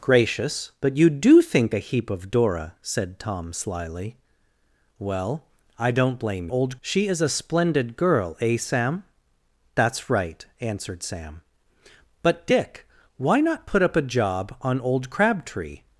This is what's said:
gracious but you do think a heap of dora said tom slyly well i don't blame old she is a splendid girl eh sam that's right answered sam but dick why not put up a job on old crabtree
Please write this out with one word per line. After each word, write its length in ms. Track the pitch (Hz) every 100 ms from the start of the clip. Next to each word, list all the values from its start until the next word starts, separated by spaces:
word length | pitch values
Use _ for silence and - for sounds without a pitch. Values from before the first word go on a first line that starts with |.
gracious 680 | - 127 110 - 131 - - _
but 160 | 139 135
you 140 | 165
do 320 | 143 220 330
think 300 | 330 147 113
a 40 | 107
heap 300 | - 123 110
of 220 | 95 98
dora 440 | 120 113 85 78 _
said 380 | - - 92 92
tom 340 | 113 92 85
slyly 640 | - - 87 82 85 104 - _ _ _ _ _ _ _ _
well 460 | 101 95 92 156 _ _ _ -
i 120 | 120
don't 280 | 120 127 127
blame 300 | 110 95 85
old 300 | 127 131 131
she 260 | - 190 202
is 140 | 170
a 80 | 156
splendid 680 | - - 170 170 147 117
girl 420 | 117 180 139 87 80
eh 160 | 117 117
sam 460 | - 131 120 180 - _ _ _ _ _ _
that's 340 | - 117 - -
right 340 | 117 87 80 - _
answered 420 | 113 101 - 90
sam 400 | - 87 78 80 _ _ _ _ - - _ _
but 240 | 170 170 -
dick 400 | 247 - - _ _ _ -
why 220 | 135 240
not 280 | 320 320 -
put 160 | 202
up 120 | 180
a 60 | 170
job 540 | 135 120 101 92 98 -
on 180 | 131 127
old 300 | 127 131 131
crabtree 720 | - 214 202 - 101 76 73 _